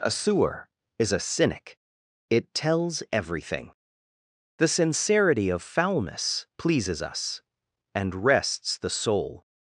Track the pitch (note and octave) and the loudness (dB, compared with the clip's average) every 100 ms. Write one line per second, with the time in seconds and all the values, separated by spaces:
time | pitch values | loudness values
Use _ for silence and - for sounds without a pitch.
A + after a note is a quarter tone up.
0 | - - - G3 E2 - - _ _ - | -2 0 0 2 2 0 -16 _ _ 0
1 | G#2+ F#2+ - - C#3+ - - - _ _ | 2 2 -2 2 2 0 -14 -20 _ _
2 | _ _ _ A#2 - - D3+ E3 E3+ D#3 | _ _ _ 0 0 -4 0 0 0 -4
3 | - A2 E2+ E2+ - C#2+ A#1 _ _ _ | -2 -4 -2 -6 -4 -8 -8 _ _ _
4 | _ _ _ _ _ _ E3 - D#3+ D3 | _ _ _ _ _ _ 2 4 2 0
5 | - G#3+ G3 B2+ F#2+ F2 - - F3+ F3+ | 2 4 4 4 2 0 -2 -2 0 0
6 | E2+ - - - - - E3+ D#3 F#2 D2+ | -2 -4 -4 -4 -8 -4 0 0 0 -4
7 | C#2+ - - - _ _ _ _ _ G2+ | -6 -6 -8 -10 _ _ _ _ _ -4
8 | G2 F#2 A#2 B2 - - - - F#2 - | -2 0 4 4 2 -6 -8 -6 -4 -2
9 | - G2+ D2 - _ _ | 0 0 -2 -10 _ _